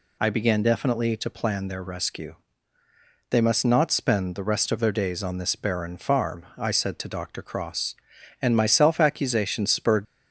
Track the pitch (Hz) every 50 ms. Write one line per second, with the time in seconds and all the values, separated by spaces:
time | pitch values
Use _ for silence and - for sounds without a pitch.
0 | _ _ _ _ - 110 107 110 110 117 110 107 104 117 113 - - 127 120 110
1 | 117 117 113 107 - 117 _ - - 110 101 98 95 95 92 95 92 92 90 90
2 | - - - - 80 73 78 _ _ _ _ _ _ _ _ _ _ _ _ _
3 | _ _ _ _ _ _ - 120 113 113 113 - - 120 120 127 165 - - -
4 | _ - 110 98 92 90 87 98 95 104 107 104 - - 123 113 113 110 98 107
5 | 98 92 90 92 104 92 90 92 90 - - _ - 104 92 90 85 85 87 87
6 | - - 143 135 98 82 87 87 - - - - 113 110 104 - - 98 90 -
7 | - 95 - 90 82 - - 95 - - - 98 87 82 - - - - - _
8 | _ _ - - - - _ _ - 123 117 113 110 107 - - 151 160 156 -
9 | 165 147 - - 143 127 127 110 101 - - - 104 - - - _ 117 110 104
10 | 104 _ _ _ _ _